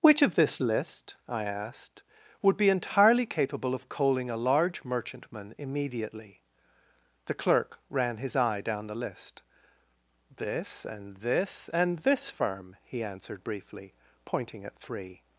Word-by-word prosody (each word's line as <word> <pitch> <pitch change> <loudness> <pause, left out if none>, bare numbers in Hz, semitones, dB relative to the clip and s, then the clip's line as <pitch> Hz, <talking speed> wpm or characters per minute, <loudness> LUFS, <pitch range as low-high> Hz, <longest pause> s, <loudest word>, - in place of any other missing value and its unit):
"Which 305 -2 +9
of 205 - +4
this 160 -4 +5
list," 115 -4 -1
I 115 -3 -2
asked, 105 - -7 0.4
"would 195 -2 +5
be 205 -1 +6
entirely 210 +5 +6
capable 130 - -1
of 130 0 -9
coaling 130 -3 +1
a 115 - -2
large 145 +9 +2
merchantman 120 -4 -6
immediately?" 120 -8 -5 0.9
The - - -2
clerk - - +2
ran 125 -4 0
his 135 +3 -5
eye 115 -6 +2
down 105 0 -3
the 105 - -7
list. 120 - -8 0.9
"This, - - -4
and 100 -2 -10
this, 120 - 0
and 175 0 +2
this 275 - +3
firm," 95 0 -4
he 120 -3 -5
answered 95 -2 -8
briefly, 100 -2 -8 0.3
pointing - - -4
at - - -11
three. 95 -4 -9
125 Hz, 140 wpm, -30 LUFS, 105-155 Hz, 0.9 s, Which